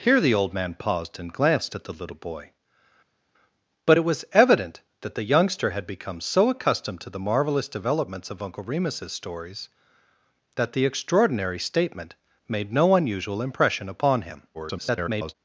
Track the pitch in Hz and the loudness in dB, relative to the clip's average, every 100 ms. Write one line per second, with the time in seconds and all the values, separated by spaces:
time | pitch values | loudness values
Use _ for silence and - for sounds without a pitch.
0 | 233 262 156 107 98 95 92 85 107 90 | 6 4 6 4 2 -2 -4 -2 -2 -2
1 | 85 - 87 - 147 143 - 95 - 80 | -4 -10 -10 0 2 2 -2 -8 -10 -10
2 | 87 76 87 78 76 _ _ _ _ _ | -10 -10 -10 -10 -14 _ _ _ _ _
3 | _ _ _ _ _ _ _ _ - 160 | _ _ _ _ _ _ _ _ 4 4
4 | 165 156 - 196 247 185 87 - _ _ | 4 -4 2 6 6 6 2 -10 _ _
5 | 104 - 107 147 190 - 110 98 92 95 | -8 -6 2 4 4 0 -2 -2 -8 -10
6 | - 85 - 185 233 254 - 117 - 90 | -10 -8 -2 2 2 2 0 0 -4 -10
7 | - 95 98 120 147 143 - 107 101 156 | -10 -6 -2 0 0 -2 -4 -6 -2 -2
8 | 110 95 - 95 101 98 101 151 175 - | -4 -8 -10 -10 -10 -10 -6 -4 -4 -6
9 | 85 - 95 85 85 98 - _ _ _ | -12 -12 -10 -10 -10 -14 -16 _ _ _
10 | _ _ _ _ _ - 120 135 135 - | _ _ _ _ _ -4 -2 0 0 -2
11 | - 180 226 113 95 87 - 165 175 - | 0 2 2 0 -4 -6 -2 -2 -2 -6
12 | 82 - _ _ - 110 101 123 175 190 | -14 -18 _ _ -6 -6 -2 2 6 6
13 | 143 98 104 101 131 - 139 - 98 95 | 4 -2 -4 -4 -6 0 0 0 -10 0
14 | 143 127 92 73 _ 80 78 92 - 110 | 2 2 -2 -14 _ -10 -8 -6 -4 -2
15 | 87 107 80 - | -2 -2 -6 -10